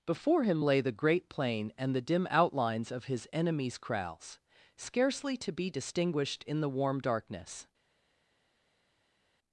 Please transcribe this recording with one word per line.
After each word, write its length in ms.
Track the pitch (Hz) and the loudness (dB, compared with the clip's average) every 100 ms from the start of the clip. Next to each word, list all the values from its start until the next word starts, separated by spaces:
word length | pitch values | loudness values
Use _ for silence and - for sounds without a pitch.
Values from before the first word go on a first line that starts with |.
| - | -2
Before 380 | 165 - 339 | -2 4 4
him 180 | 226 160 | 4 4
lay 180 | 147 139 | 4 4
the 160 | 131 107 | 2 2
great 320 | 151 175 _ | 2 2 _
plain 460 | - 127 110 107 - | -4 -2 0 -4 -4
and 160 | 131 | -2
the 60 | 131 | -2
dim 260 | 123 175 180 | 0 0 4
outlines 600 | 151 175 135 117 113 113 | 6 4 4 0 0 -4
of 140 | 127 | -8
his 240 | 123 127 - | -4 -6 -4
enemy's 440 | 147 170 156 127 - | -2 0 0 -2 -6
kraals, 600 | - 110 87 82 - - _ _ - - | -4 -2 -2 -8 -18 -20 _ _ -20 -18
scarcely 580 | - 247 269 247 277 254 | -6 0 0 0 -6 -4
to 160 | - | -6
be 180 | 165 185 | -4 -4
distinguished 720 | 139 - - 175 147 139 - | -4 -4 0 0 0 -2 -6
in 180 | - 151 | -4 -2
the 80 | 147 | -2
warm 300 | 131 139 135 | 0 0 0
darkness. 680 | 127 113 - 90 85 - - _ _ _ _ _ _ _ _ _ _ _ _ _ _ _ _ _ _ | 0 -2 -2 -12 -10 -16 -18 _ _ _ _ _ _ _ _ _ _ _ _ _ _ _ _ _ _